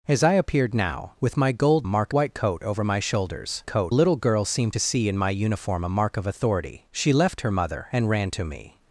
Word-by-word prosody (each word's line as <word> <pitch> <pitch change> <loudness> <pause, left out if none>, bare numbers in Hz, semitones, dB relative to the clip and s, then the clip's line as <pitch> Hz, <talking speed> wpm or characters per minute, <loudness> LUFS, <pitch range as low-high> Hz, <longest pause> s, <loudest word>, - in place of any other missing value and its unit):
As 145 0 +3
I 160 +3 +7
appeared 145 - +2
now, 100 -8 -2
with 125 +2 -1
my 135 -2 +4
gold 145 +3 +3
mark 105 +7 -1
white 145 -1 +1
coat 100 -7 -2
over 105 0 -3
my 100 -1 0
shoulders, 100 -2 -3
coat 120 - -1
little 165 +6 +5
girl 110 -5 +2
seemed 110 +1 -1
to - - -3
see 120 -5 +1
in 100 - -1
my 95 -1 0
uniform 100 -3 -2
a 90 - -4
mark 105 +3 -1
of 100 - -4
authority. 100 - -3
She 145 - +2
left 170 +6 +2
her 110 - -1
mother 90 -4 -3
and 120 -4 +1
ran 100 -3 0
to 95 - -4
me. 70 -5 -12
110 Hz, 230 wpm, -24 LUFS, 100-135 Hz, -, I